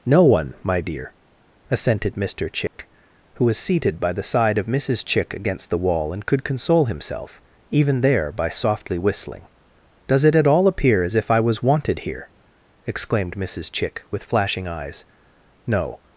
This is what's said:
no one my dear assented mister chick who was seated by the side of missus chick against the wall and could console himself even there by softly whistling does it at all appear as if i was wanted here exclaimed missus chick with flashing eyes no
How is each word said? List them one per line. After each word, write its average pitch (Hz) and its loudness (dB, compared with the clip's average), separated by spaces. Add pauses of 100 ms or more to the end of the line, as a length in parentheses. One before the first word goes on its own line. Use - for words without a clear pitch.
no 151 6
one 82 4
my 92 0
dear 71 -8 (560)
assented 107 0
mister 95 -4
chick - -8 (460)
who 127 2
was 117 2
seated 139 0
by 87 -2
the 98 -4
side 113 2
of 104 -2
missus 123 -2
chick - -2
against 98 -6
the 87 0
wall 85 0
and 98 -8
could 135 0
console 151 0
himself - -8 (280)
even 139 2
there 110 2
by 85 -2
softly 107 -2
whistling 90 -2 (580)
does 135 2
it 156 6
at 151 4
all 175 4
appear 117 2
as 90 -2
if 110 0
i 113 4
was 113 0
wanted 131 0
here 64 -10 (560)
exclaimed 98 -4
missus 92 -6
chick - -6
with 101 -6
flashing 95 -2
eyes 76 -8 (600)
no 85 -2 (180)